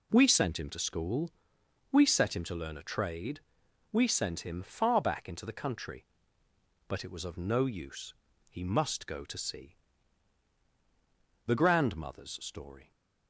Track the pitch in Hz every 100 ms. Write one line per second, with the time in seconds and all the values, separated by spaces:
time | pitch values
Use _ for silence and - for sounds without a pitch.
0 | _ 226 262 - 92 80 73 - - 85
1 | 82 123 170 _ _ _ _ _ _ 277
2 | 285 - 110 92 85 85 80 76 - -
3 | 92 82 104 147 _ _ _ _ _ 214
4 | 247 - 95 85 92 87 - - 226 240
5 | 113 76 - 85 98 - 143 117 - 65
6 | _ _ _ _ _ _ _ _ _ 98
7 | 95 90 87 85 90 120 135 98 69 -
8 | - _ _ _ _ 87 90 117 151 -
9 | - 76 71 - - 67 65 _ _ _
10 | _ _ _ _ _ _ _ _ _ _
11 | _ _ _ _ - 117 175 170 135 80
12 | 73 - 69 - - - 71 67 69 _
13 | _ _